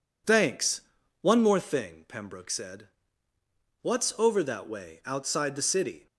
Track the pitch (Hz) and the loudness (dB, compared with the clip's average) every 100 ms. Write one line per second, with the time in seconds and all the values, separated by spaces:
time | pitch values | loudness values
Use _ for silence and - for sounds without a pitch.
0 | _ _ - 220 156 - - - _ _ | _ _ 2 4 4 0 -4 -4 _ _
1 | _ _ 170 233 220 190 - 139 95 80 | _ _ 4 6 6 4 2 -4 -4 -14
2 | 80 117 101 92 90 - 95 98 - _ | _ -12 -12 -14 -10 -10 -8 -14 -20 _
3 | _ _ _ _ _ _ _ _ 170 247 | _ _ _ _ _ _ _ _ -4 -2
4 | - - 226 202 143 107 - 104 87 80 | -2 2 2 2 -2 -4 -8 -10 -10 -14
5 | - 135 - 160 143 143 - 190 139 80 | -8 -6 -4 -2 -2 -2 -2 -2 -2 -8
6 | _ | _